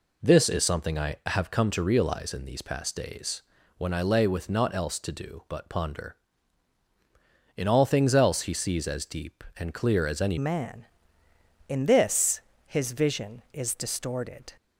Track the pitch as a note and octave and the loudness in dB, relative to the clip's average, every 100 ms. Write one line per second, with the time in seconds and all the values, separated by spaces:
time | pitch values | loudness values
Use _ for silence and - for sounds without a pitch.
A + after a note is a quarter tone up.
0 | _ _ G#2+ E3 - D#2+ - F2 E2 D2+ | _ _ 6 8 8 0 0 0 0 -2
1 | D2+ D2+ - G2 F2 - A2 F#2+ F2 A#2+ | -4 -4 -2 -2 0 0 0 0 2 2
2 | D#2+ D2+ - C#2+ C2+ B1+ - C#2 - - | 2 -2 -6 -10 -10 -12 -8 -8 -8 -8
3 | - - - - _ _ _ _ F2+ F2 | -10 -10 -10 -10 _ _ _ _ -4 -2
4 | F#2 A2 G#2+ F2+ - G#2 B2 F#2+ D#2+ - | 2 4 4 0 -2 0 0 0 -4 -4
5 | - D2+ - - _ D2+ - F#2 D#2+ C#2+ | -8 -10 -12 -14 _ -12 -6 -4 -4 -6
6 | A1+ - _ _ _ _ _ _ _ _ | -14 -18 _ _ _ _ _ _ _ _
7 | _ _ _ _ _ - G2 B2 C3+ C#3 | _ _ _ _ _ -4 4 4 6 4
8 | C3+ C3+ A2+ E2+ - E2 G2+ F2 D2 C#2+ | 4 6 4 2 -4 -4 -2 -2 -2 -6
9 | - D#2+ D#2 _ - - E2+ - A#2+ G2+ | -6 -10 -10 _ -20 -10 -8 -2 2 2
10 | D2+ D2+ G2 D#2+ C#3 E3+ A2+ A#2 - _ | 2 0 0 0 0 -2 -4 -12 -20 _
11 | _ _ _ _ _ _ - C#3 D3 B3+ | _ _ _ _ _ _ -6 -2 4 6
12 | - - - - _ _ _ D3+ B2+ A#2+ | 4 2 0 -2 _ _ _ -4 -4 0
13 | D3+ - G#2 A#2 _ D3+ B2 - B2 - | 0 0 -10 -14 _ -8 -6 -4 -6 -6
14 | B2+ B2+ A#2+ - - - _ | -4 -4 -6 -10 -18 -20 _